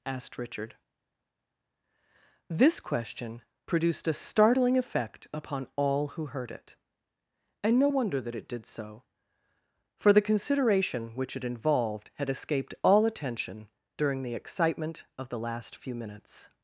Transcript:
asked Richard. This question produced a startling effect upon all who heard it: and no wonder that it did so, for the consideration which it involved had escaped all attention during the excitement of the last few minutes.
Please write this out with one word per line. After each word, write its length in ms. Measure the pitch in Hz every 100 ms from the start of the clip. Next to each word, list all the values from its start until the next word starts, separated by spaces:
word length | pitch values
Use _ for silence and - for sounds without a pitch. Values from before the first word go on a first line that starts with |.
asked 320 | - 131 - -
Richard. 380 | 120 - 113 - _ _ _ _ _ _ _ _ _ _ _ _ _ _ _ _ _
This 300 | 160 277 -
question 640 | - 123 117 - 117 117 _ _
produced 420 | - 165 170 156 165
a 60 |
startling 640 | 151 - - 214 262 247 254
effect 500 | 247 143 113 - -
upon 340 | 151 - 139 127
all 340 | - 139 139 147
who 180 | - 151
heard 220 | 139 123
it: 260 | - - - _ _ _ _ _ _ _ _
and 140 | 226 247
no 100 | 285
wonder 360 | 277 226 139
that 140 | 117 110
it 120 | -
did 180 | 120 -
so, 380 | - 107 110 _ _ _ _ _ _ _ _ _ _
for 160 | 208
the 100 | 202
consideration 920 | 208 214 - 285 247 196 180 120 113 117
which 200 | 131 127
it 80 |
involved 680 | 123 120 156 139 113 107 -
had 160 | - 135
escaped 440 | 131 - 139 135 -
all 220 | 180 208
attention 680 | 220 220 143 117 - 107 107 _ _ -
during 240 | 147 135
the 140 | 127 117
excitement 680 | - - 165 165 160 160 - -
of 100 | 131
the 120 | 117
last 360 | 117 117 - -
few 180 | -
minutes. 540 | 120 110 104 - - - _